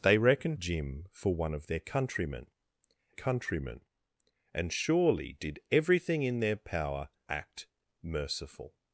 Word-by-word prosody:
They 95 +2 +9
reckoned 135 +7 +5
Jim 80 -3 -4
for 95 -3 0
one 80 -2 -2
of 75 +1 -8
their 80 - -2
countrymen 130 - -3 0.6
countrymen, 120 - -3 0.7
and 85 -1 -2
surely 165 - +3
did 75 -1 -6
everything 165 -1 +5
in 125 -2 0
their 105 -2 +2
power 75 -7 -4 0.2
act - - -6 0.4
merciful. 75 -4 -5
90 Hz, 120 wpm, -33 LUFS, -, 0.7 s, They